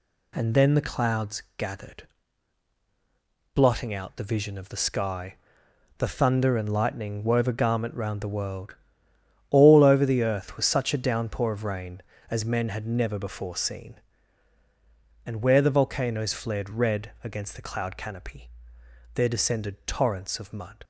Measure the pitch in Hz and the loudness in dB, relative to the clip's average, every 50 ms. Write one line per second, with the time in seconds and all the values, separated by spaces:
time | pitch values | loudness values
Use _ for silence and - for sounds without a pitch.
0 | _ _ _ _ _ _ - - 117 113 113 135 135 143 147 147 143 - - - | _ _ _ _ _ _ -4 -2 -2 2 4 6 6 6 4 2 0 -2 -4 -2
1 | 120 117 113 110 110 107 - - - _ _ - 110 95 98 95 - - - - | 0 0 0 -2 -4 -6 -8 -12 -14 _ _ -8 -8 -8 -8 -12 -14 -18 -18 -20
2 | - _ _ _ _ _ _ _ _ _ _ _ _ _ _ _ _ _ _ _ | -20 _ _ _ _ _ _ _ _ _ _ _ _ _ _ _ _ _ _ _
3 | _ _ _ _ _ _ _ _ _ _ _ 143 135 127 117 - - 113 104 98 | _ _ _ _ _ _ _ _ _ _ _ 4 4 4 4 2 -4 -6 -6 -6
4 | 95 - - - 110 101 117 107 101 104 98 98 92 - - - - - - 123 | -8 -10 -10 -10 -6 -4 -4 -4 -4 -6 -8 -10 -10 -10 -8 -6 -6 -4 -2 -2
5 | 98 95 92 90 90 95 - _ _ _ _ _ _ _ _ _ _ _ _ _ | -2 -2 -4 -6 -8 -12 -14 _ _ _ _ _ _ _ _ _ _ _ _ _
6 | 127 - - - 143 127 131 131 127 131 127 113 107 107 104 104 110 123 - 123 | -4 -4 0 0 2 2 4 2 2 2 0 0 -2 0 0 0 0 0 -2 -6
7 | 110 104 104 104 104 113 117 120 117 127 117 117 127 113 113 110 113 117 - 120 | -8 -8 -6 -4 0 2 2 2 2 0 0 0 2 2 2 0 -2 -4 -4 -4
8 | 110 107 104 101 104 101 101 104 101 98 95 95 95 - - _ _ _ _ _ | -4 -4 -4 -4 -6 -4 -4 -4 -4 -4 -6 -8 -10 -12 -18 _ _ _ _ _
9 | _ _ _ _ _ _ _ _ _ _ - 139 143 151 156 151 143 139 139 135 | _ _ _ _ _ _ _ _ _ _ 8 10 10 12 12 10 10 8 6 6
10 | 139 131 131 123 113 113 107 98 - - - - - - - 139 127 - - 131 | 4 2 2 2 2 0 -2 -4 -6 -10 -8 -4 -4 0 0 0 0 0 -4 -2
11 | 127 131 117 113 117 113 - - 123 113 107 101 110 104 98 92 92 90 90 92 | 0 0 0 0 -2 -4 -2 -2 -2 -2 -2 -4 -4 -6 -6 -6 -8 -10 -12 -14
12 | - _ - - _ - 117 113 107 113 120 117 117 110 98 110 107 113 117 120 | -18 _ -20 -20 _ -6 -4 -4 -2 -2 -2 -2 -2 -2 -4 -6 -4 -2 0 0
13 | 117 107 104 98 101 95 - - 101 90 85 - - - - 92 - - - - | 0 0 -2 -4 -6 -8 -8 -8 -8 -8 -6 -6 -6 -6 -8 -10 -14 -18 -20 -20
14 | _ _ _ _ _ _ _ _ _ _ _ _ _ _ _ _ _ _ _ _ | _ _ _ _ _ _ _ _ _ _ _ _ _ _ _ _ _ _ _ _
15 | _ _ _ _ _ 120 117 107 113 127 131 139 139 143 131 143 135 - - - | _ _ _ _ _ -10 -8 -2 2 4 4 6 6 4 4 4 2 2 0 -4
16 | 127 120 113 110 110 107 - - - 113 104 101 98 104 107 113 120 113 107 104 | -4 -2 -2 -4 -4 -4 -6 -6 -6 -4 -4 -4 -4 -6 -2 0 0 2 0 -2
17 | 107 107 - - - 113 - 104 101 - - - - - - 107 95 95 92 - | -4 -10 -18 -14 -14 -10 -8 -8 -10 -10 -12 -14 -14 -10 -8 -6 -6 -6 -8 -8
18 | - 107 101 90 - - - - - - - - - - - - - - - - | -10 -10 -10 -10 -12 -14 -14 -14 -18 -18 -20 -20 -20 -20 -20 -20 -20 -20 -20 -20
19 | - - - - 123 117 117 107 - - 120 110 104 104 98 _ _ - - - | -20 -10 -2 -2 0 0 0 -2 -2 -2 -2 -4 -4 -8 -10 _ _ -10 -2 -2
20 | 143 120 101 92 92 - - - 107 - - 104 90 90 - - - | 0 -2 -2 -4 -8 -10 -10 -10 -10 -12 -12 -12 -12 -12 -16 -20 -20